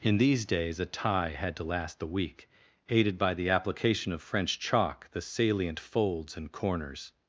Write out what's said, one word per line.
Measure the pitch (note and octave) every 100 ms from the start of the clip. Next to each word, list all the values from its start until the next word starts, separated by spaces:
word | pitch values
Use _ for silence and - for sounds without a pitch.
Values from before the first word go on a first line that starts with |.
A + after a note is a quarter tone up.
In | A2+ G#2
these | C3+ C3
days | A2 F2+ E2 E2
a | F2
tie | - A2+ G2 E2+
had | D2 F2 D#2
to |
last | E2 F2 D#2+ -
the | D#2+
week, | F#2 F2 - - _ _ _ -
aided | A2+ G#2 F#2
by | F#2+
the | F2+ F2+
application | F#2 G2 - A#2 G2+ -
of | E2+
French | - G#2 F2 -
chalk | - A#2+ F2 - -
the | A2
salient | - - A2+ G#2 F2 D#2+
folds | - A#2 G#2 E2 D2+ -
and | D#2
corners. | - G2+ F2 C#2+ C2+ - _